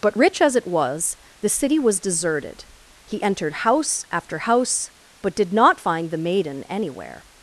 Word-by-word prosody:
But 210 +1 +1
rich 355 +8 +4
as 295 -5 +5
it 240 - +1
was, 165 -1 -1 0.2
the 210 - 0
city 290 +7 +2
was 220 -8 +2
deserted. 170 -5 -2 0.4
He 210 - -8
entered 185 -4 -2
house 275 +7 +2
after 170 -2 -5
house, 240 +4 +1 0.3
but 195 -3 -3
did 205 -3 -1
not 265 - +6
find 165 0 -3
the 165 - -5
maiden 160 -5 -3
anywhere. 205 +4 -8
200 Hz, 170 wpm, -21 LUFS, 170-240 Hz, 0.4 s, not